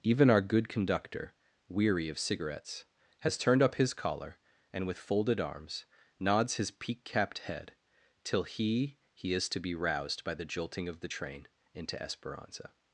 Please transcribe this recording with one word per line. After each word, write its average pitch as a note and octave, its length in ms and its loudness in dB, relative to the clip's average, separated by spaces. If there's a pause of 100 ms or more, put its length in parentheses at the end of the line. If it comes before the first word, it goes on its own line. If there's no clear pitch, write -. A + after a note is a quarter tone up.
Even B2+ 280 8
our G#2 100 8
good A2 260 2
conductor, - 640 -2 (360)
weary F#2 400 2
of D2+ 80 -6
cigarettes, - 680 -6 (340)
has - 180 -2
turned C3 240 6
up C3 140 4
his C3 180 2
collar, - 440 -4 (360)
and F#2 140 -2
with F#2 100 -2
folded G#2+ 420 2
arms D2+ 460 -8 (340)
nods G2+ 360 2
his G2+ 160 -2
peak - 320 -8
capped - 360 0
head - 340 -8 (500)
till G2 200 0
he A#2 540 -2 (160)
he F2+ 200 -4
is F2+ 160 -2
to - 100 -4
be E2+ 160 -4
roused D#2+ 480 -2
by E2+ 100 -4
the D#2+ 120 -8
jolting E2+ 420 -6
of E2 140 -8
the F2 80 -8
train C#2+ 400 -10 (260)
into - 280 -8
Esperanza. - 680 -12 (220)